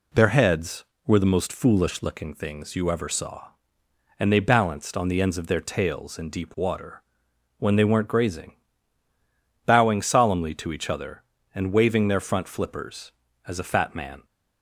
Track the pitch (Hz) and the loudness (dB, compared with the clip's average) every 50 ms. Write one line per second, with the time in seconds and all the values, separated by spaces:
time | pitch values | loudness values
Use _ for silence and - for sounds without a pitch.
0 | _ _ _ 123 110 107 104 143 123 92 85 80 80 82 - - - _ _ _ | _ _ _ 4 4 6 6 4 4 4 2 0 -2 -10 -14 -16 -18 _ _ _
1 | _ - 107 101 95 98 92 87 - - - - - 127 107 95 87 80 - - | _ 2 2 4 4 4 2 2 0 -4 -8 0 4 4 4 4 2 0 -2 -6
2 | - 82 - - - 78 73 - - 78 73 76 73 - - 90 90 85 85 80 | -8 -8 -8 -8 -12 -12 -10 -8 -10 -10 -8 -10 -14 -10 -6 -2 -2 -2 -2 -2
3 | 82 73 - - - 73 - - - - _ _ _ _ _ _ _ _ _ _ | -6 -6 -6 -6 -6 -8 -12 -14 -18 -20 _ _ _ _ _ _ _ _ _ _
4 | _ _ _ _ - 101 104 104 95 101 127 117 101 85 73 73 - - - 98 | _ _ _ _ 2 4 4 4 4 4 4 4 4 0 -4 -8 -12 -8 -6 -2
5 | 90 90 90 90 95 95 82 90 82 85 92 82 - - - - 98 85 71 - | -2 0 0 2 0 0 0 -4 -4 -2 -2 -2 -2 -4 -4 -2 -2 -2 -2 -6
6 | - - - - 85 78 - 87 82 - - - 92 92 80 - - - - - | -10 -14 -12 -10 -10 -8 -8 -8 -10 -10 -6 -4 -4 -4 -4 -6 -12 -18 -18 -20
7 | _ _ _ _ _ _ _ _ _ _ _ _ 131 104 104 107 107 104 110 110 | _ _ _ _ _ _ _ _ _ _ _ _ 0 2 4 4 4 4 4 2
8 | 104 - - 113 120 110 82 78 78 - _ _ _ _ _ _ _ _ _ _ | 0 0 0 0 0 0 -4 -8 -16 -18 _ _ _ _ _ _ _ _ _ _
9 | _ _ _ _ _ _ _ _ _ _ _ _ _ - 117 117 113 113 107 101 | _ _ _ _ _ _ _ _ _ _ _ _ _ 4 4 6 6 4 2 -2
10 | - - - 127 120 110 95 90 82 78 78 - - 85 78 76 - - - 71 | -2 2 2 4 4 4 2 0 -2 -4 -8 -8 -8 -8 -8 -8 -6 -6 -6 -6
11 | 71 69 67 - _ _ _ _ _ _ _ 98 95 92 95 110 117 117 104 110 | -8 -12 -14 -18 _ _ _ _ _ _ _ -6 -4 0 2 4 4 4 4 2
12 | 104 101 98 95 - - 107 95 87 - - - 92 - - 76 - - - - | 2 2 0 -2 -2 -2 -4 -4 -4 -6 -6 -6 -6 -6 -6 -12 -12 -12 -14 -18
13 | - - _ _ _ _ _ _ _ - 90 90 87 - - 101 82 - - 87 | -20 -20 _ _ _ _ _ _ _ -10 -10 -10 -8 -2 0 0 0 0 -6 -10
14 | 73 67 69 67 _ _ _ _ _ _ _ _ | -10 -10 -14 -18 _ _ _ _ _ _ _ _